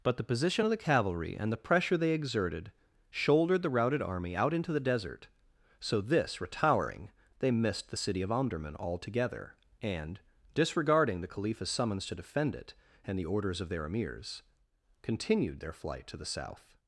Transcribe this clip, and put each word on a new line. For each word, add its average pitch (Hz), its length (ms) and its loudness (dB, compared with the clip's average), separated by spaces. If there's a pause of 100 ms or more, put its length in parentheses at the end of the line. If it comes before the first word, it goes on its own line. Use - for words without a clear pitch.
But 123 140 2
the 120 60 -4
position 147 420 0
of 220 60 2
the 220 140 -2
cavalry 98 540 2
and 110 140 0
the 113 120 -4
pressure 175 340 4
they 165 140 2
exerted 110 600 -2 (380)
shouldered 165 520 4
the 170 80 0
routed 127 320 2
army 90 340 -2
out 127 180 2
into 170 180 -2
the 147 80 2
desert, 123 480 -2 (520)
so 110 200 0
this 127 400 2
retiring 101 720 0 (300)
they 135 100 2
missed 113 400 0
the 110 60 -6
city 95 260 -2
of 95 120 -2
Omdurman 87 440 -2
altogether, 101 760 -4 (260)
and, 87 380 -4 (360)
disregarding 151 680 2
the 90 80 -6
Khalifa's - 420 -4
summons 107 360 0
to - 100 -6
defend 143 380 -2
it - 200 -14 (300)
and 98 120 -4
the 92 80 -2
orders 95 360 -2
of 90 80 -6
their 82 180 -4
Emirs; 80 560 -6 (600)
continued 110 580 0
their 78 120 -8
flight 67 360 -8
to - 80 -12
the 76 100 -10
south. - 480 -10 (140)